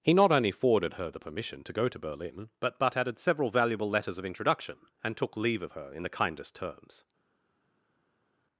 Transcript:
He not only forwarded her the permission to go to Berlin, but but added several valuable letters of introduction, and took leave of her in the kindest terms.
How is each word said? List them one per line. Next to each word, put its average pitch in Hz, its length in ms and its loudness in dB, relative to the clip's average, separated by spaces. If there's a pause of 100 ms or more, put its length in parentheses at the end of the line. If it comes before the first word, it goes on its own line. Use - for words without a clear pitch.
He 160 120 6
not 196 160 8
only 123 200 4
forwarded 101 420 4
her 85 180 -6
the 71 80 -12
permission 78 440 -10
to - 100 -14
go 117 140 0
to - 120 -6
Berlin, 78 500 -8 (100)
but 123 200 -2
but 131 180 2
added 123 220 -2
several 147 320 0
valuable 113 380 2
letters 104 280 0
of 92 80 -10
introduction, - 520 -2 (260)
and 110 120 -4
took - 220 -4
leave 110 240 0
of 82 120 -10
her 71 220 -12
in 82 120 -10
the 90 80 -6
kindest 82 440 -4
terms. - 520 -12 (1500)